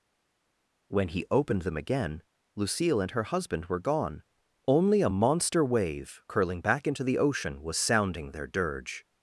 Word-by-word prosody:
When 100 -1 +1
he 80 - -5
opened 95 - +2
them 90 -4 -4
again, 75 +2 -3 0.4
Lucille 130 - +1
and 95 -1 -2
her 115 - -1
husband 170 - -4
were 90 0 -2
gone, - - -2 0.4
only 190 +10 +6
a - - +3
monster 145 - +3
wave 95 - -2
curling 90 -2 -1
back 145 +4 +2
into 140 -3 -1
the 130 -1 +1
ocean 120 - 0
was 80 +1 -5
sounding 95 - +2
their - - -9
dirge. - - -4
100 Hz, 155 wpm, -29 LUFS, 85-140 Hz, 0.4 s, only